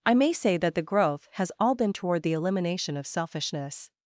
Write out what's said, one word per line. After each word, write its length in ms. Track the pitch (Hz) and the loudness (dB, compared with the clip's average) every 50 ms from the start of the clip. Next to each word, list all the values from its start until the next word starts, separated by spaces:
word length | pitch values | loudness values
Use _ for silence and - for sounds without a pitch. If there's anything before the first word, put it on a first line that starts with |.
| _ | _
"I 120 | 220 247 | 4 6
may 180 | 247 277 320 339 | 6 6 4 2
say 240 | - - 214 180 | 2 2 2 2
that 160 | 170 175 170 156 | 2 0 0 0
the 80 | 175 | -2
growth 460 | 160 - 196 208 196 151 143 147 _ _ - | -4 0 2 2 2 2 0 -4 _ _ -4
has 180 | - 185 175 - _ | -4 -4 -4 0 _
all 160 | 214 240 269 | 0 0 2
been 180 | 240 240 208 196 | 2 0 0 0
toward 300 | - - 180 175 170 - | -2 -2 0 0 0 0
the 100 | 170 160 | 0 -2
elimination 640 | 160 160 185 196 190 175 170 180 180 - - 147 | 0 0 -2 0 0 0 -2 -2 -4 -4 -6 -6
of 80 | 143 139 | -6 -6
selfishness. 880 | - - 180 165 160 - 156 - - - 147 139 143 - - - - _ _ _ _ | -4 -4 -4 -4 -4 -6 -6 -6 -4 -6 -6 -6 -6 -8 -10 -10 -12 _ _ _ _